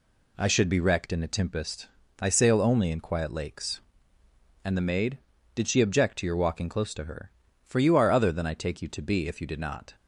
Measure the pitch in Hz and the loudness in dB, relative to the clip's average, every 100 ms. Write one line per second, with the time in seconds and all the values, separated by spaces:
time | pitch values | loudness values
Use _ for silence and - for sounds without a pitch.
0 | _ _ _ - 101 - 92 92 90 85 | _ _ _ -4 0 2 2 4 4 2
1 | - 87 82 - 90 82 78 - - _ | 0 -4 -4 -2 -2 -4 -8 -12 -18 _
2 | _ _ 95 - 117 110 107 123 90 80 | _ _ -2 2 4 4 4 2 0 -2
3 | - 85 78 80 76 - - - _ _ | -4 -4 -4 -6 -10 -10 -12 -12 _ _
4 | _ _ _ _ _ _ 98 92 90 90 | _ _ _ _ _ _ -4 -2 0 0
5 | 113 139 _ _ _ - 110 131 107 110 | -2 -6 _ _ _ -6 0 2 2 2
6 | 123 - 90 85 85 - 85 107 107 - | 0 -2 -4 0 0 -2 -6 -4 -6 -8
7 | 78 73 - _ _ _ _ 127 143 165 | -10 -12 -16 _ _ _ _ 0 4 4
8 | 110 123 104 82 82 80 - - 80 - | 6 4 4 2 -4 -4 -6 -6 -10 -8
9 | 76 101 76 - 82 76 76 62 - _ | -2 -2 -2 -6 -8 -6 -6 -8 -14 _